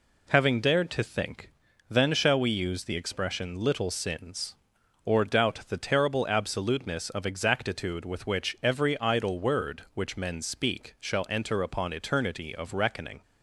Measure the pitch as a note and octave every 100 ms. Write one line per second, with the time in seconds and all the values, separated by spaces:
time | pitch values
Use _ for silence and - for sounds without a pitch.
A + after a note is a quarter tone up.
0 | _ _ - C#3+ C3+ A#2+ C3+ E3 F3 -
1 | - - F2 - - _ _ _ _ A2+
2 | C#3 D#3 D3+ C#3 B2 G#2 F2+ F2+ - E2+
3 | - - F#2 - F2+ F2+ A#2+ - F#2+ -
4 | F#2+ D#2+ F2 - - - _ _ _ _
5 | - A2 G2+ A2+ A2+ - - F#2 - C#3
6 | C#3+ C3+ A2+ G#2+ G2+ - G2 C3+ A2+ E2+
7 | - G2+ F#2+ F#2+ A2 B2 - F#2+ F#2+ E2+
8 | E2+ F2+ - F#2+ - - A#2+ B2+ D3 D3
9 | A2+ A#2 G#2+ F2+ G#2+ C#3 C#2+ - - -
10 | F#2+ - F2+ E2+ - - B2 - - _
11 | - G2+ - G#2+ A2 G#2 F2+ - F2+ D#2+
12 | - C#3 A2 E2 D#2+ - E2 F#2+ A2 -
13 | - - _ _